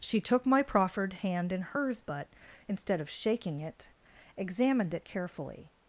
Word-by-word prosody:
She 220 Hz, -, +2 dB
took 250 Hz, +5 st, +3 dB
my 270 Hz, +1 st, +7 dB
proffered 195 Hz, -5 st, +2 dB
hand 180 Hz, -1 st, -2 dB
in 185 Hz, 0 st, -1 dB
hers 260 Hz, +3 st, -2 dB
but, 145 Hz, -6 st, -7 dB, 0.4 s
instead 195 Hz, -2 st, -1 dB
of 145 Hz, -2 st, -6 dB
shaking 220 Hz, -9 st, 0 dB
it, 160 Hz, +1 st, -11 dB, 0.5 s
examined 195 Hz, 0 st, +2 dB
it 170 Hz, -, -5 dB
carefully. 175 Hz, -6 st, -8 dB
195 Hz, 155 wpm, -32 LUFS, 175-230 Hz, 0.5 s, my